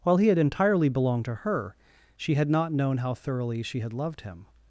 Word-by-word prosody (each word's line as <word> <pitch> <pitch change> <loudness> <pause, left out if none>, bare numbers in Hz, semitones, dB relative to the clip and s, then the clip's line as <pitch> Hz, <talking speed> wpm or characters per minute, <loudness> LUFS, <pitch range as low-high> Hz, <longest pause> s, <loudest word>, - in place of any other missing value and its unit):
While 175 +1 +5
he 210 +3 +6
had 190 -5 +5
entirely 165 +2 +3
belonged 125 -3 0
to 115 -4 -8
her, - - -3 0.4
she 160 - -1
had 150 0 +1
not 160 +1 +1
known 135 -2 +1
how 125 0 -3
thoroughly 120 -2 -4
she 125 +2 -5
had 115 0 -7
loved 150 +5 -6
him. 95 -1 -15
135 Hz, 215 wpm, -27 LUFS, 120-160 Hz, 0.4 s, he